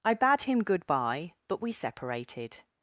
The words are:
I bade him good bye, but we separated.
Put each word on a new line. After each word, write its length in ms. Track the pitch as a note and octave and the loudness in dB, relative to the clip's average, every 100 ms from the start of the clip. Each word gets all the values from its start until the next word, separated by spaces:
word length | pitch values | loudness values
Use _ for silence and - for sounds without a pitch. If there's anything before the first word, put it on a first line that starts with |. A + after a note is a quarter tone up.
I 120 | A3+ | 2
bade 260 | A3+ C4 C#4+ | 4 4 4
him 220 | - B3 | 2 0
good 240 | G3+ F#3 - | 2 0 2
bye, 460 | C#3 A#2 C3 E3+ _ - | 0 2 -2 -6 _ -6
but 120 | F#3+ | -4
we 120 | A#3 | -2
separated. 880 | G#3+ A2+ - B2+ A#2+ A#2+ - A#2 - _ _ | -4 -6 -6 -6 -6 -8 -10 -12 -12 _ _